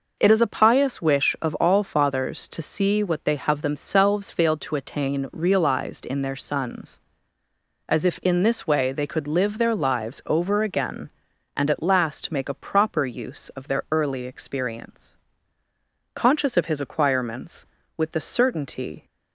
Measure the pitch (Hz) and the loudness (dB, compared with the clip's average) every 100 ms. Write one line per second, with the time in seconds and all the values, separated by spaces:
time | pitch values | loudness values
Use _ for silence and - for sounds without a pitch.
0 | _ _ 208 220 233 - 220 254 277 - | _ _ 4 6 4 4 6 6 2 0
1 | 160 143 - - 156 156 170 196 202 151 | 2 2 0 -2 -4 2 4 4 2 2
2 | 143 135 135 156 - - - - 196 208 | 2 0 -4 -6 -8 -8 -8 0 0 2
3 | 196 156 - 147 - 151 151 147 - 202 | 0 0 0 0 0 0 0 -4 2 4
4 | 202 208 196 - 160 156 - 147 - 147 | 4 2 -4 0 2 0 -2 -6 -4 -4
5 | 139 139 135 - 175 190 151 131 - - | -2 -2 -4 -2 0 2 2 0 -4 -10
6 | - 139 135 135 - 147 123 - - - | -6 -2 -2 -6 -4 -2 -2 -8 -14 -18
7 | _ _ _ _ _ _ _ _ - 160 | _ _ _ _ _ _ _ _ -2 0
8 | 175 - 185 175 208 233 - 147 131 139 | 0 0 0 4 2 0 0 2 2 -2
9 | 143 160 147 160 208 214 233 214 139 123 | -2 -2 0 0 0 0 0 2 0 0
10 | 110 - - 156 175 208 214 143 123 - | -2 -8 -2 0 2 -2 0 -2 -4 -6
11 | 147 _ _ _ _ - 143 147 170 190 | -12 _ _ _ _ -2 0 0 2 2
12 | 160 - - 139 135 135 - 196 208 - | 2 -4 -4 -4 -4 -8 0 2 2 0
13 | 131 120 113 - - - 139 135 - 156 | -2 -4 -8 -8 -10 -12 -4 -4 0 0
14 | 147 131 123 - - 135 127 113 - - | 0 -2 -8 -10 -8 -4 -4 -6 -12 -18
15 | - _ _ _ _ _ _ _ _ _ | -20 _ _ _ _ _ _ _ _ _
16 | _ - 240 302 269 - 156 147 139 - | _ 0 2 4 2 0 0 -4 -4 0
17 | 143 131 123 117 170 - - _ _ - | 2 2 -2 -6 -10 -14 -18 _ _ -4
18 | 156 160 - - 254 170 143 - 104 - | -2 -2 -4 0 0 0 -6 -6 -8 -8
19 | _ _ _ | _ _ _